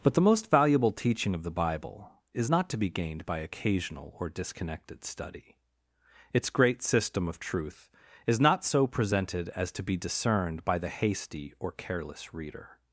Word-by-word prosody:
But 140 - +5
the 170 - +6
most 220 +3 +5
valuable 140 -5 +6
teaching 105 -1 0
of 80 - -7
the 85 - -5
Bible 80 -2 -4 0.2
is 120 -2 -1
not 175 +3 +3
to - - -3
be 105 -3 0
gained 80 0 -6
by 85 -4 -3
occasional 90 +3 -4
or - - -5
disconnected 80 -1 -8
study. - - -10 0.8
Its - - +2
great 125 -1 +4
system 110 -8 +1
of 85 0 -8
truth 80 -5 -6 0.3
is 115 -1 +3
not 150 +6 +6
so 140 -2 +4
presented 100 -8 -1
as 90 0 -3
to - - -6
be 95 0 -1
discerned 90 -3 -1
by 90 - +1
the 90 - -5
hasty 90 -8 -3
or - - -6
careless - - -8
reader. 80 -5 -12
95 Hz, 170 wpm, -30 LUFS, 85-120 Hz, 0.8 s, the